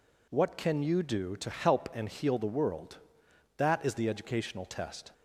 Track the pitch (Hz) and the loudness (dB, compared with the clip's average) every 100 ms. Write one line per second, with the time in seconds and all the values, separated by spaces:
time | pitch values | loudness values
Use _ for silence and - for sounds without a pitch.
0 | _ _ _ 127 180 - 170 151 147 175 | _ _ _ 2 2 2 0 2 2 2
1 | 151 107 90 98 - - 175 131 - 117 | 2 -2 -2 -6 -8 2 4 4 0 -6
2 | 110 - 143 123 107 123 135 78 82 - | -6 0 0 2 0 0 0 -2 -10 -20
3 | - _ _ _ _ - 147 165 139 117 | -20 _ _ _ _ 0 2 2 0 0
4 | 110 104 - 117 - 98 92 - 85 - | 0 0 -2 -4 -2 -8 -8 -8 -8 -10
5 | - _ | -18 _